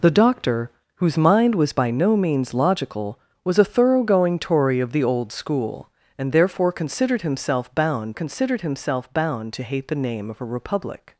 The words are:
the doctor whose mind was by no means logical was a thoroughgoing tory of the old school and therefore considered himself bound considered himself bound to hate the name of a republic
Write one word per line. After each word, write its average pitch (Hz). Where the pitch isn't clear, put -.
the 170
doctor 143
whose 170
mind 208
was 156
by 123
no 185
means 147
logical 127
was 180
a 202
thoroughgoing 208
tory 135
of 123
the 147
old 120
school 120
and 135
therefore 180
considered 240
himself 135
bound 120
considered 247
himself 139
bound 123
to -
hate 131
the 160
name 117
of 113
a 127
republic -